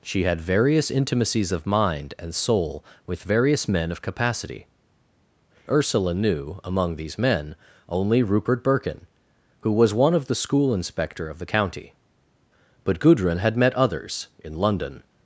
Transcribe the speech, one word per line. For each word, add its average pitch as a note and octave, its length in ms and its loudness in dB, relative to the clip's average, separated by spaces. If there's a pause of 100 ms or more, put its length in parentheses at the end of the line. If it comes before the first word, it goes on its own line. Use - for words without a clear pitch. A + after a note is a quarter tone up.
She F#2 200 -2
had F2 180 0
various A#2+ 480 2
intimacies A#2+ 600 0
of E2+ 140 -4
mind F2+ 520 0
and E2+ 160 -10
soul E2 500 -2 (220)
with F2+ 180 -8
various B2 440 0
men E2+ 240 0
of E2+ 100 -8
capacity. - 680 -6 (1000)
Ursula A2 440 0
knew, F2 500 -2
among F2+ 320 -2
these D#2 220 -10
men, F2 380 0 (320)
only G#2 360 2
Rupert G#2+ 400 0
Birkin, C3 440 -2 (540)
who A2 100 0
was G#2+ 220 6
one C3+ 200 4
of D3+ 120 0
the D3+ 100 -2
school C#3 380 0
inspector E2 560 -6
of D#2 100 -14
the F2+ 60 -8
county. G2 480 -2 (920)
But F#2+ 160 0
Gudrun G2 380 6
had A2 180 0
met B2 200 4
others, - 540 -2 (100)
in D#2 180 -10
London. D#2+ 460 -2 (220)